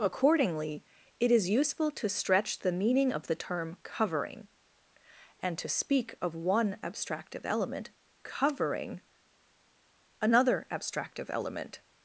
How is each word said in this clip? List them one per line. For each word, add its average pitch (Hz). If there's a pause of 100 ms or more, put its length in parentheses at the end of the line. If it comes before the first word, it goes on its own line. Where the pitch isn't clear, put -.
Accordingly 185 (360)
it 240
is 220
useful 294
to 233
stretch -
the 185
meaning 247
of -
the -
term 170
'covering,' - (920)
and 175
to 156
speak -
of 170
one 190
abstractive -
element 202 (320)
'covering' 151 (1200)
another 233
abstractive -
element. 90 (220)